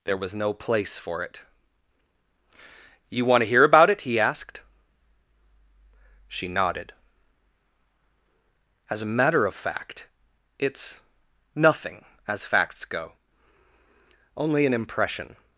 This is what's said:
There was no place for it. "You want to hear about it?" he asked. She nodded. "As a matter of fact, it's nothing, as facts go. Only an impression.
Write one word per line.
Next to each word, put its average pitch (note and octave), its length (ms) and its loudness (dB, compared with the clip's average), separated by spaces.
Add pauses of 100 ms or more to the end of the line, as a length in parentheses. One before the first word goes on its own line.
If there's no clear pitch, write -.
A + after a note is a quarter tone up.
There G2 140 -2
was F#2+ 160 -8
no G#2 200 -4
place G#2 440 -4
for E2+ 260 -8
it. - 200 -16 (1700)
"You A#2+ 140 -4
want A#2+ 200 4
to G#2 60 -2
hear B2 140 6
about D#3 280 8
it?" G3+ 100 -2
he A#2 200 -2
asked. - 420 -2 (1700)
She - 180 -10
nodded. F2+ 460 -2 (2000)
"As A2 140 -4
a A2 140 -4
matter C3+ 280 2
of F#2 100 -4
fact, - 520 -10 (500)
it's - 440 -6 (540)
nothing, D3+ 500 2 (220)
as G#2 180 -6
facts - 400 0
go. E2+ 300 -10 (1200)
Only D3 300 2
an B2+ 60 2
impression. G#2 600 -4 (220)